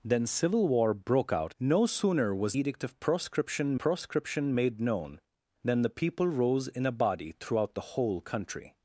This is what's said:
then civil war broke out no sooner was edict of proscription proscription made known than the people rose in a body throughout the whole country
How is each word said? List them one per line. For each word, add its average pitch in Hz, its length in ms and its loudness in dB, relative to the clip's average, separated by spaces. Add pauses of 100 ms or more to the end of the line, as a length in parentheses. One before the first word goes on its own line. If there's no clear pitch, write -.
then 117 220 2
civil 185 420 0
war 113 260 4
broke 117 380 0
out 80 280 -2
no 160 280 4
sooner 147 480 2
was 101 220 0
edict 139 280 -2
of - 160 -8
proscription 147 760 -2
proscription 147 760 -2
made 123 260 0
known 87 380 -2 (440)
than 120 200 2
the 117 80 2
people 170 360 -2
rose 131 420 2
in 127 180 -4
a 131 60 0
body 95 460 0
throughout 110 360 -2
the - 220 -8
whole 107 260 0
country - 520 -8 (100)